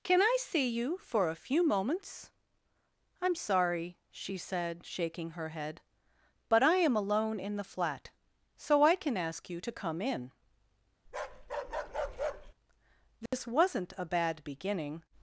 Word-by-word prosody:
"Can 365 +1 +6
I 455 +5 +6
see 330 - +1
you 240 +8 -1
for 205 - +1
a 160 - -3
few 280 - +2
moments?" 295 - -1 0.9
"I'm 365 -1 +2
sorry," 180 - +1
she 195 - -6
said, 175 -1 -4
shaking 165 -1 -4
her 160 -1 -6
head, 155 0 -7 0.7
"but 225 +2 +6
I 320 +5 +8
am 320 -10 +5
alone 215 +1 +1
in 205 +2 -4
the 205 - -3
flat, - - -4 0.4
so 295 -1 +4
I 325 +4 +9
can 295 - -2
ask 165 0 -4
you 170 -1 -5
to 235 - -5
come 170 -7 -4
in." 130 - -2 2.9
This 250 +2 -5
wasn't 245 - +2
a 180 - -4
bad 165 -2 0
beginning. 155 +1 -4
200 Hz, 140 wpm, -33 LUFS, 170-275 Hz, 2.9 s, I